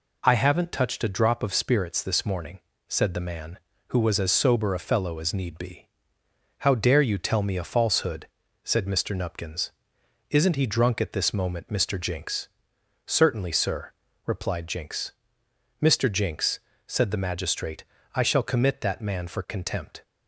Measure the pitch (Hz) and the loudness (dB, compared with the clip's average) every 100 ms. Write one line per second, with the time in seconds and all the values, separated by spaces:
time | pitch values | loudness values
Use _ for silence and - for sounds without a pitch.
0 | _ _ - 120 139 151 175 - 127 - | _ _ 2 4 4 2 -2 0 -2 0
1 | 104 98 113 120 104 - - 113 87 - | -2 2 2 2 -2 -2 0 0 0 -6
2 | - 90 104 92 78 95 _ _ _ - | -2 -2 -2 -4 -4 -12 _ _ _ 0
3 | 104 87 87 85 80 82 _ _ _ 127 | 0 0 -4 -6 -8 -14 _ _ _ 2
4 | 110 101 95 - 131 120 104 90 - 113 | 2 2 2 2 4 4 2 -2 0 0
5 | 92 80 82 98 90 76 90 87 _ _ | 0 -4 -4 -4 -4 -6 -12 -12 _ _
6 | _ _ _ _ _ _ 143 123 120 143 | _ _ _ _ _ _ 0 4 4 4
7 | 135 98 - 110 101 92 85 120 117 - | 4 0 0 0 2 -2 0 2 2 0
8 | 90 78 - _ _ _ - 117 95 98 | -2 -6 -10 _ _ _ -2 0 2 -2
9 | - 95 87 - 80 78 - _ _ _ | -2 -2 -2 -6 -10 -6 -8 _ _ _
10 | _ _ _ 147 180 139 127 110 120 117 | _ _ _ 2 2 2 0 4 2 2
11 | 101 98 - 101 92 85 - 101 - 95 | -2 0 0 0 -2 -4 -4 -2 -2 -2
12 | 87 80 - - - _ _ _ _ _ | -4 -6 -6 -8 -8 _ _ _ _ _
13 | - - 160 110 90 - - 76 - _ | -4 4 4 4 -2 -2 -2 -2 -6 _
14 | _ _ - 107 - 87 82 90 73 - | _ _ -6 -4 -2 -4 -4 -8 -6 -8
15 | - _ _ _ _ _ _ _ 151 - | -10 _ _ _ _ _ _ _ 2 4
16 | 123 98 92 78 - - _ _ - - | 2 2 -2 0 -4 -4 _ _ -8 -2
17 | 110 98 92 90 90 - 82 80 - _ | 0 0 -2 -2 -4 -4 -4 -8 -14 _
18 | _ - 123 139 - 123 131 - 101 - | _ -2 2 0 2 2 2 2 -4 -2
19 | 104 92 87 - - 95 - 95 76 - | -4 -4 -4 -6 -6 -6 -4 -6 -6 -16
20 | _ _ | _ _